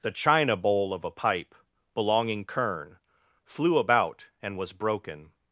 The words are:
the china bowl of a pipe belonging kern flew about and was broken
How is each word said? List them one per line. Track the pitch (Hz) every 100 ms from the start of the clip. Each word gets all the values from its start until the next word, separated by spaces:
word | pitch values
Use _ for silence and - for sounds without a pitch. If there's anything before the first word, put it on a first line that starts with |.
the | 110
china | - 151 160 143 101
bowl | 104 101 98
of | 92
a | 85
pipe | - 113 92 - _ _ _ _
belonging | - 107 110 113 107
kern | 98 - 117 85 73 - _ _ _ _ _
flew | - 165 156
about | 110 120 87 - - _
and | 104 95
was | 90
broken | 92 107 107 - 76 78 _ _